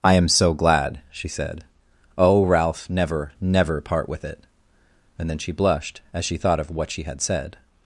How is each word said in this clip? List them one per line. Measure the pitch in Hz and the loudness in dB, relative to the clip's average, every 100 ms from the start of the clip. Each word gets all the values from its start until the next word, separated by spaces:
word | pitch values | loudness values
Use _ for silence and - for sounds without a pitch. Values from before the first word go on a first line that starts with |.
"I | 95 | 6
am | 92 85 | 4 4
so | - 90 | 4 2
glad!" | 76 82 78 69 - - | 2 2 2 0 -8 -16
she | - - | -12 -10
said. | - 73 82 - _ _ _ _ - | -8 -8 -10 -18 _ _ _ _ 2
"Oh, | 92 101 | 4 6
Ralph, | 92 85 82 - - | 4 4 2 -4 -6
never, | 90 85 80 73 _ | -2 -2 -2 -6 _
never | 92 92 82 76 | 0 2 2 -2
part | - 82 - | -2 -4 -4
with | 87 | -8
it." | 76 - _ _ _ _ _ _ _ - | -10 -14 _ _ _ _ _ _ _ -8
And | 82 | -6
then | 78 | -6
she | - | -6
blushed, | 82 98 76 - - _ | 0 0 0 -4 -16 _
as | 87 | -8
she | - 85 | -6 -2
thought | 95 80 | 0 0
of | 82 | -2
what | 80 76 | -6 -6
she | - | -6
had | 80 69 | -10 -8
said. | - 87 73 - _ _ | -4 -4 -6 -16 _ _